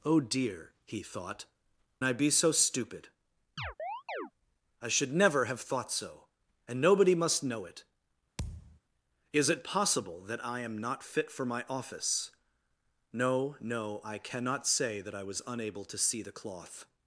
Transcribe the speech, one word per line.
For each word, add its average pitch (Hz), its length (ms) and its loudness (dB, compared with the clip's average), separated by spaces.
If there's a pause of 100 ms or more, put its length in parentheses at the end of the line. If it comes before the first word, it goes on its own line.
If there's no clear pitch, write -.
"Oh 160 160 6
dear," 117 540 -2 (120)
he 107 160 -6
thought, - 440 -10 (580)
"I 131 100 4
be 143 180 4
so 160 220 6
stupid? - 560 0 (1700)
I 117 80 -6
should 131 240 2
never 151 320 6
have 120 160 -4
thought 123 320 -4
so, - 340 -8 (400)
and 127 140 -4
nobody 185 340 8
must 165 280 2
know 117 220 -4
it! - 200 -16 (1500)
Is 147 160 4
it 160 160 2
possible 98 600 0
that 117 200 -6
I 120 160 -4
am 113 180 -6
not 120 240 -4
fit - 300 -2
for 135 140 -4
my 120 240 -2
office? - 640 -4 (800)
No, 131 460 0
no, 110 440 -6
I 107 140 -8
cannot 127 500 -4
say 110 320 0
that 98 160 -10
I 98 80 -6
was 95 240 -8
unable 107 380 -6
to - 120 -10
see 110 240 0
the 98 120 -10
cloth." - 540 -12 (200)